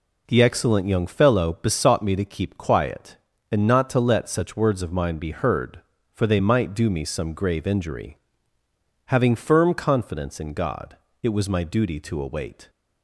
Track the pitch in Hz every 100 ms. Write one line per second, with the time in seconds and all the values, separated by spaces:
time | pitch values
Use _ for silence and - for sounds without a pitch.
0 | _ _ - 117 120 - 127 104 92 95
1 | 87 - 147 104 82 82 110 - 139 120
2 | 104 95 101 - 87 - - 104 69 -
3 | - - _ _ _ 107 104 127 135 131
4 | 120 107 - - 87 - 110 95 87 90
5 | 87 80 80 - 127 82 62 - _ _
6 | _ - 110 104 98 123 92 101 113 85
7 | 76 - 82 80 95 80 95 101 82 64
8 | 52 - _ _ _ _ _ _ _ _
9 | _ 131 123 117 - 156 175 170 - 135
10 | - 76 69 - 78 76 82 50 - -
11 | _ _ 120 104 98 90 82 110 101 73
12 | - 76 69 76 60 - - _ _ _